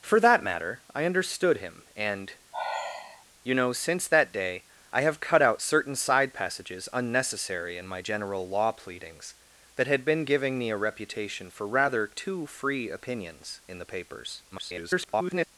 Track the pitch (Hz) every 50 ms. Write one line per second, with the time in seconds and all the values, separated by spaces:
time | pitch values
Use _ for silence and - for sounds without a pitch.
0 | - - 254 233 202 - 151 - - 98 87 85 82 87 117 - - - - 139
1 | 156 175 180 185 180 - - - - 175 147 104 98 85 82 85 - - - 107
2 | 107 104 101 98 98 - - - _ _ - - - - - - - - - -
3 | - - - - - - - _ _ 123 131 131 127 123 123 - - - 175 180
4 | - - 165 156 139 - - 101 95 92 90 92 - _ - - - - - 120
5 | 139 160 151 - - - 170 160 147 120 113 - - - 156 156 - 143 139 -
6 | - - 131 135 135 131 - - 98 90 - - 90 - 92 92 - - - 123
7 | 123 120 117 131 131 - 110 98 - - 95 87 87 87 87 90 90 95 95 92
8 | 90 107 107 104 104 98 98 95 92 90 98 101 107 113 110 - - 95 90 87
9 | - 82 82 80 - - - - - _ _ - - - _ - 127 131 143 135
10 | 127 156 156 160 156 135 143 139 135 135 131 127 120 113 107 101 104 107 107 -
11 | 107 - - 110 104 98 - - 98 90 - - 107 101 117 131 139 139 127 110
12 | 107 101 - - - 196 190 180 156 - - - - 139 139 135 117 101 82 -
13 | - 127 123 113 95 82 80 71 73 - - - - - 92 87 87 - - 92
14 | 87 - - - - - - - - - 92 95 - - 90 87 85 82 180 180
15 | - - - 110 180 180 180 180 165 - _